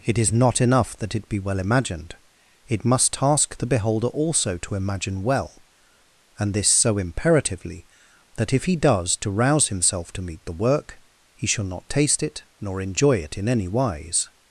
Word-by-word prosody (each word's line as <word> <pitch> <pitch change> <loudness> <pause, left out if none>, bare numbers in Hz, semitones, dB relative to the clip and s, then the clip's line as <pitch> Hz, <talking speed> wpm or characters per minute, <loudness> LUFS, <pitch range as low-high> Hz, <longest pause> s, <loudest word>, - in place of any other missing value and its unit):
It 115 - -2
is 110 -2 +3
not 120 -1 +3
enough 125 -2 +2
that 110 +1 -7
it 105 -2 -7
be 105 - -3
well 95 -1 -4
imagined, 95 -5 -2 0.5
it - - -4
must 125 +1 +4
task 140 +1 +2
the - - -5
beholder 110 -2 0
also 150 - 0
to 95 - -8
imagine 95 -1 -5
well; 130 +2 -3 0.8
and 105 -1 -3
this 105 -3 +1
so 115 -4 +6
imperatively, 100 - -1 0.5
that 110 +1 -4
if 130 +2 0
he 185 -1 +1
does 110 - +2
to 105 - -5
rouse 125 +8 +3
himself 90 -2 +1
to 100 -3 -9
meet 80 -3 -13
the 90 -3 -11
work, - - -1 0.4
he - - -8
shall 105 - 0
not 90 -1 -11
taste 145 +2 +2
it, 155 - -7
nor 95 -2 -7
enjoy 115 +8 +2
it 80 -6 -9
in 100 +2 -5
any 115 -7 0
wise. 90 - -1
105 Hz, 180 wpm, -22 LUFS, 95-130 Hz, 0.8 s, so